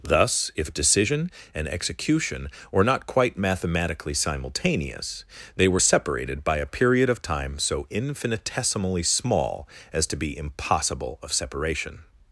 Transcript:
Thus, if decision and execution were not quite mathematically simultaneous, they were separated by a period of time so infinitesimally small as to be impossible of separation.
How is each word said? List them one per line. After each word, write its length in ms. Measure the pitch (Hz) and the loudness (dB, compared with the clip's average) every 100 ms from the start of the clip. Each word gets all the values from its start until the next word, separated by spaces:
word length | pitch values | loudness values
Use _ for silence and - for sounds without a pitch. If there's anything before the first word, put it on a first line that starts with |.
Thus, 480 | - 78 110 - - | 4 4 4 2 -2
if 180 | - 78 | -4 -6
decision 580 | - - 98 104 147 170 - - | 0 4 4 4 0 -2 -8 -12
and 140 | 76 76 | -6 -4
execution 840 | - - - - 160 - 65 67 - - | -4 -6 -4 0 2 0 -6 -10 -12 -2
were 120 | 95 | 2
not 220 | 110 131 | 4 2
quite 320 | - 131 127 - | 2 2 2 2
mathematically 760 | 98 92 90 85 85 80 76 | 0 0 0 0 0 -4 -4
simultaneous, 1120 | 73 82 71 64 - 90 131 69 - - - - - - | -2 0 -2 -6 -2 0 0 -2 -6 -10 -10 -14 -18 -12
they 120 | - 95 | 4 4
were 140 | 90 | 6
separated 640 | - 80 - 64 62 67 | 6 4 2 -4 -4 -4
by 140 | 82 76 | -2 -2
a 80 | 71 | -4
period 440 | - 123 127 131 | 2 4 4 4
of 120 | - | 2
time 380 | - 73 69 71 | -2 -4 -4 -4
so 260 | - 71 71 | -2 -2 -4
infinitesimally 1120 | 101 139 143 123 110 - - 120 - 92 92 | -4 -4 -4 -4 -4 -4 -2 -2 0 0 0
small 640 | 82 - 127 95 60 50 - - - | 0 0 2 2 2 -4 -12 -18 -4
as 140 | 78 78 | -2 0
to 100 | 69 | -2
be 200 | 76 71 | -4 -4
impossible 840 | 73 - - 78 - 65 62 - | -8 -8 0 0 0 -4 -6 -8
of 100 | - | -4
separation. 680 | - 71 67 80 78 - 73 - _ _ | -4 -4 -2 -2 -2 -6 -12 -20 _ _